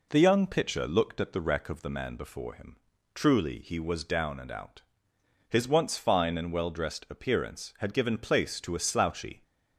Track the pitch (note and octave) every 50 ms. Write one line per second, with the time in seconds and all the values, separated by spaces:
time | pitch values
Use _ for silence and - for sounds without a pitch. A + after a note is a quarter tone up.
0 | _ _ - D3+ E3 F#3 G3 G3 G3 F#3 - E3+ - - - C#2+ B1 C2 D#2+ G#2+
1 | - - - - G2+ - - F#2+ E2 D#2+ D2 C#2 - - D#2 C#2+ - D2 C#2 C#2
2 | C2+ B1+ A#1+ - C2+ - - C#2 B1 A#1 G#1 - - - - _ _ _ _ _
3 | _ _ _ - - D3 C#3 A2 E2 C#2+ A#1+ - - - F2 E2 D#2+ E2 F2 E2
4 | D#2 - F2 E2 D#2+ D2+ C#2 C2 B1+ B1 A1+ G1+ G1+ - _ - _ _ _ _
5 | _ _ _ _ _ _ _ _ _ _ - A#2 A#2+ B2+ D3 E3 D#3 - - -
6 | - A#2 G2+ F2+ E2+ E2 E2+ E2 E2+ E2+ E2+ F2 E2+ F2 D#2+ E2 E2 D2 - -
7 | - _ - _ - C3 A#2+ F2 B1+ G#1+ - - - - _ _ A2 G2+ G#2 C3+
8 | A#2 A#2+ A2+ G#2 - - D#3+ B2 D#2+ - - - - - E2+ E2 - - - A#2
9 | G2+ E2+ - - - - - _ _ _ _ _ _ _ _